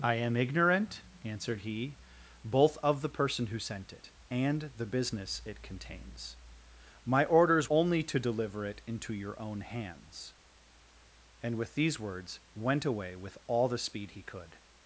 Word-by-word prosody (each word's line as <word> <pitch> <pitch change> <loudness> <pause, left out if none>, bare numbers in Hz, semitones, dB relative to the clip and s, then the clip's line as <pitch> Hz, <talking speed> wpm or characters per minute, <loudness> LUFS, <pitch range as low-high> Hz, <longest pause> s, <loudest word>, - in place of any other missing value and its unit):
'I 120 -1 +4
am 120 0 0
ignorant,' 170 - +3 0.2
answered 110 0 -5
he, 115 +6 -6 0.5
'both 140 +7 +5
of 145 -2 +2
the 155 - -2
person 140 -4 0
who 115 +2 -6
sent 100 -3 -7
it, - - -18 0.2
and 145 +4 0
the 115 +1 -5
business 115 -5 -2
it 105 -2 -11
contains: 65 -9 -12 0.7
my 130 +3 +5
orders 165 -1 +7
only 160 +1 +4
to 150 -3 0
deliver 110 -4 -2
it 105 +1 -8
into 115 0 -7
your 105 +1 -7
own 105 -2 -7
hands;' 105 -6 -11 1.1
and 120 0 -3
with 115 0 -5
these 150 -3 +2
words 95 -3 -9
went 135 +7 0
away 100 -9 -3
with 95 +1 -13
all 120 +1 +4
the 120 -1 -3
speed 100 -6 -5
he 100 - -15
could. 85 -5 -14
115 Hz, 160 wpm, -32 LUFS, 105-140 Hz, 1.1 s, orders